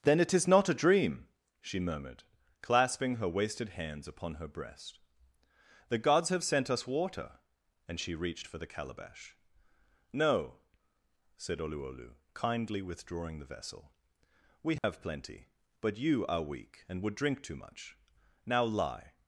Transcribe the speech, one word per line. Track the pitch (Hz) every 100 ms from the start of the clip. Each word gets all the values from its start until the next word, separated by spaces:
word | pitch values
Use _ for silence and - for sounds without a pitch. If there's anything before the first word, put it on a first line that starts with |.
"Then | 143 156
it | 170
is | 185 175
not | 185 196
a |
dream!" | 139 165 196 113 65 - _ _ _
she | - 95
murmured, | 90 76 67 60 - _ _ _
clasping | - 120 127 - 131 120
her | 98
wasted | 90 107 - 107
hands | 87 80 73 -
upon | - 87
her | 78 76
breast. | 78 64 - - - _ _ - _ _ _ _ - _
"The | 117
gods | 147 151 170
have | 180
sent | - 143 127
us | 123 -
water!" | 139 180 - 62 - _ _ _ _ -
And | 82
she | -
reached | 80 87 82 -
for | 82
the | 78
calabash. | - 67 - 50 - - _ _ _ _ _ _ _ _
"No," | 139 156 110 67 - _ _ _ _ _ _ _ _
said | - 80
Oluolu | 78 76 67 64 60 62 _
kindly, | - 120 117 110 101
withdrawing | 95 85 - 85 82 78
the | 69
vessel. | 67 - - - _ _ _ _ _ _ _
"We | 156
have | 156 104 -
plenty, | 87 73 - - - _ _ _
but | 110 101
you | 151 131 -
are | 85
weak | 73 67 53 - -
and | 90
would | 104 104
drink | 143 131
too | - 67
much. | - - - - _ _ _ _ -
Now | 123
lie | 117 107 76 58 - _